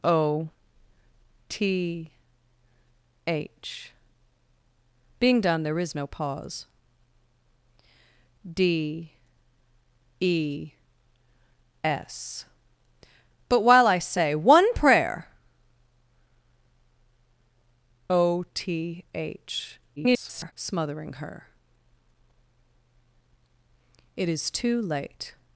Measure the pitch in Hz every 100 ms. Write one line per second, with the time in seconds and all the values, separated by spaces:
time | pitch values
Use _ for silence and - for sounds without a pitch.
0 | 180 165 151 151 160 _ _ _ _ _
1 | _ _ _ _ _ - 196 185 175 170
2 | 165 _ _ _ _ _ _ _ _ _
3 | _ _ - 160 - _ - - - _
4 | _ _ _ _ _ _ _ _ _ _
5 | _ _ 247 247 185 165 156 160 175 151
6 | 139 - 147 135 - - - _ _ _
7 | _ _ _ _ _ _ _ _ _ _
8 | _ _ _ _ 180 165 180 165 151 160
9 | 165 _ _ _ _ _ _ _ _ _
10 | _ _ 185 165 151 143 156 _ _ _
11 | _ _ _ _ _ _ _ _ 156 143
12 | - - - - - _ _ _ _ _
13 | - _ _ _ _ 247 226 247 233 180
14 | - 180 151 151 180 320 415 - 294 196
15 | 90 143 - _ _ _ _ _ _ _
16 | _ _ _ _ _ _ _ _ _ _
17 | _ _ _ _ _ _ _ _ _ _
18 | - 180 175 175 180 - - 165 170 170
19 | - 175 156 - - - - - _ -
20 | 233 247 - - 165 - - 180 151 151
21 | 156 135 151 - - _ _ _ _ _
22 | _ _ _ _ _ _ _ _ _ _
23 | _ _ _ _ _ _ _ _ _ _
24 | _ - 180 156 - - 240 240 202 147
25 | - _ - - _